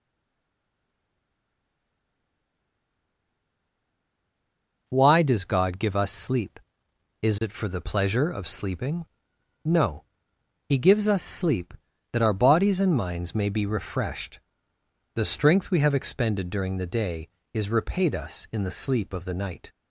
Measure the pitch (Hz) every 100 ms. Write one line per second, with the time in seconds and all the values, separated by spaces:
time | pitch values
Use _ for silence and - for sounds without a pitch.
0 | _ _ _ _ _ _ _ _ _ _
1 | _ _ _ _ _ _ _ _ _ _
2 | _ _ _ _ _ _ _ _ _ _
3 | _ _ _ _ _ _ _ _ _ _
4 | _ _ _ _ _ _ _ _ _ 127
5 | 135 165 147 113 - 95 92 92 110 98
6 | 98 - - 131 95 - _ _ _ _
7 | _ _ 110 101 107 - 101 87 - 104
8 | 98 110 160 127 90 - 98 90 131 170
9 | 165 _ _ _ _ _ 156 170 104 76
10 | _ _ _ _ _ _ _ 135 160 214
11 | 208 196 - - 175 104 87 - _ _
12 | _ 117 113 98 127 160 202 185 196 143
13 | 90 87 87 110 101 104 101 107 - 135
14 | 104 - - - _ _ _ _ _ _
15 | _ - 107 - 147 190 - 170 147 139
16 | - - 117 98 90 101 95 95 87 113
17 | 101 82 78 _ _ 110 101 113 - -
18 | 180 92 76 - - 110 95 - - 127
19 | 98 92 92 90 98 - - _ _